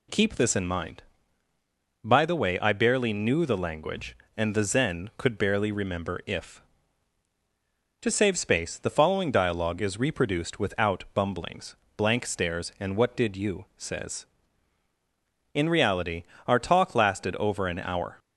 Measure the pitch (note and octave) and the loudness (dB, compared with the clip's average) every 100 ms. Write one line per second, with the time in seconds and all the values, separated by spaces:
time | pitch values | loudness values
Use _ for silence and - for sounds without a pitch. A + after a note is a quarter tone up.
0 | _ - A3 - A#2+ G#2 F2+ F#2 E2 - | _ 0 0 2 2 2 0 -2 -4 -12
1 | - _ _ _ _ _ _ _ _ _ | -20 _ _ _ _ _ _ _ _ _
2 | A2 B2+ D#3+ E3+ F#2+ F2+ G#2+ G#2 A#2 C3 | 4 4 4 0 0 2 0 4 2 4
3 | A#2+ G#2 G#2+ D3 D#3+ G2 F2 D#2+ D#2 E2 | 0 0 0 0 0 0 -2 -4 -8 -10
4 | - - _ - G#2+ G#2 G2+ C3 A#2+ E2+ | -12 -16 _ -4 0 0 2 0 0 -4
5 | G2 - C3 G#2 G2+ G2+ G#2+ G#2 G2 F2 | -10 -4 -4 0 0 2 0 -2 -4 -4
6 | E2 F2+ - F2+ - - _ _ _ _ | -6 -8 -4 -6 -6 -20 _ _ _ _
7 | _ _ _ _ _ _ _ _ _ _ | _ _ _ _ _ _ _ _ _ _
8 | A#3+ - G#3 F3+ - F2 E2+ - A#2 - | -4 2 2 2 0 0 0 -6 -2 2
9 | D#3 G3 F3+ A2 F2+ E2+ E2+ F2 G2+ G2 | 4 2 2 2 2 0 -2 -2 -4 -2
10 | C#3 - A#2+ F2 E2 - G2+ - G#2+ F#2 | -4 0 0 0 -4 -6 -4 0 0 0
11 | - - G2 F2 E2 - - - _ - | -2 -2 0 -4 -10 -12 -16 -20 _ -2
12 | G#2+ A#2+ - - F2 E2+ E2+ _ F#2+ G2 | 0 0 -2 -4 -2 -2 -8 _ -6 0
13 | A#2+ - A2+ F#2+ G#2 E2+ - _ - - | 0 0 -2 -2 -6 -6 -14 _ -10 -8
14 | - - - _ _ _ _ _ _ _ | -8 -12 -16 _ _ _ _ _ _ _
15 | _ _ _ _ _ C#3+ D#3 E3 A#2 F#2 | _ _ _ _ _ -2 2 4 4 2
16 | F2 E2+ - - - B2 - F3+ F#3 A#2+ | -2 -6 -10 -12 0 0 4 2 4 4
17 | G#2 F#2+ G2 - G#2 G2 F#2 F2 - F2+ | 4 2 -6 -2 -2 0 -2 -4 -4 -4
18 | - - _ | -4 -10 _